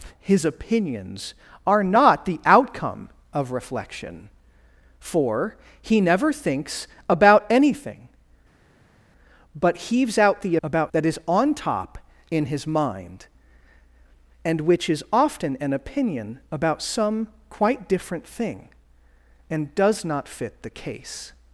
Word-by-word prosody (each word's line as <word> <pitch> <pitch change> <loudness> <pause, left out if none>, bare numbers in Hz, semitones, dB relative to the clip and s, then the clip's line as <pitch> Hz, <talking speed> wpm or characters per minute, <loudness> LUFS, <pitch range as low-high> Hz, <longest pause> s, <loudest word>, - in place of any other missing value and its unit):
His 195 -3 +2
opinions 140 - -4 0.3
are 205 +3 +4
not 205 +5 +6
the 180 -5 -4
outcome 240 0 +4 0.2
of 140 -4 -3
reflection, 125 -3 -9 0.7
for - - -2 0.3
he 220 -1 +3
never 190 - +3
thinks 150 - -5 0.2
about 205 +4 +8
anything, 255 - +2 1.5
but 175 +3 +1
heaves 235 +5 -1
out 205 -2 +5
the 180 -4 -1
about 155 0 -2
that 160 -1 0
is 160 -2 -1
on 225 - +3
top - - -5 0.3
in 155 -2 -1
his 150 +1 -6
mind, 95 - -4 1.2
and 165 -1 -1
which 175 +2 +2
is 160 -3 -1
often 215 - +1
an 140 -1 -3
opinion 135 - -5
about 155 -1 -2
some 220 0 -2 0.2
quite 210 -2 -1
different 180 -3 -4
thing 225 -7 -8 0.8
and 150 -2 -5
does 205 0 +2
not 145 -4 -5
fit - - -11
the - - -12
case. - - -12
170 Hz, 120 wpm, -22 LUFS, 145-215 Hz, 1.5 s, about